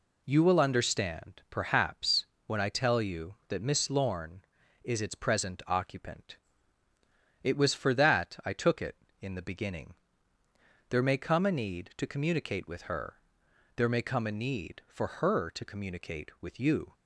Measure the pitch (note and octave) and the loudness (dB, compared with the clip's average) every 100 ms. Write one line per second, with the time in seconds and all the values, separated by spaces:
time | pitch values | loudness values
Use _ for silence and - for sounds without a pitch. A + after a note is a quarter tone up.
0 | _ _ - D3 E3+ F3 C#3 B2 - - | _ _ 2 6 8 6 6 4 2 0
1 | F#2+ D#2+ - - _ - - C3 G2 - | -2 -4 -10 -20 _ -6 2 2 2 -2
2 | - - - _ - G#2+ G2+ - B2+ A#2+ | 2 2 0 _ -4 -2 0 0 2 2
3 | G#2 E2 E2 - _ G2 A#2 D3 - C#3 | 0 -4 -8 -12 _ -4 -2 -2 0 0
4 | C3 F2 D#2+ F#2+ _ _ _ _ - A2+ | 0 -2 -8 -14 _ _ _ _ -4 -4
5 | G#2 - - G#2+ F#2+ F#2 - F#2 - F#2+ | -4 -4 0 0 0 -8 -2 -2 -2 -12
6 | - - _ - _ _ _ _ _ _ | -12 -14 _ -20 _ _ _ _ _ _
7 | _ _ _ _ B2 C#3 C#3+ - C#3 B2 | _ _ _ _ -2 2 2 2 2 4
8 | D3+ G#2 F2 - - G2 - - E2 - | 6 4 0 -8 -8 2 2 2 -6 -10
9 | _ _ G2 F#2 F2 F2+ G#2 E2+ C2 - | _ _ -8 -8 -8 -6 -6 -8 -12 -20
10 | _ _ _ _ _ _ _ _ _ B2 | _ _ _ _ _ _ _ _ _ 0
11 | C3 C3+ - E3 G3+ D#3+ G#2 F2 G2+ - | 2 0 2 2 2 0 -2 -6 -10 -8
12 | C#3 C#3+ D3+ E3 - F#2+ - E2+ - E2 | -6 -2 0 -2 -2 -6 -6 -12 -6 -6
13 | G#1+ _ _ _ _ _ _ - A#2+ A#2+ | -6 _ _ _ _ _ _ 0 2 2
14 | - C3 A2 G#2 B2+ B2+ D#2+ - _ - | 0 -2 -2 -2 -4 -4 -6 -14 _ -6
15 | G#2 - E3 G3+ E2 - - G#2 G2 F2+ | -6 0 0 2 -2 -8 -10 -6 -6 -8
16 | - D#2+ - _ E2+ - C3+ A#2+ E2 _ | -8 -8 -10 _ -12 -2 0 0 -2 _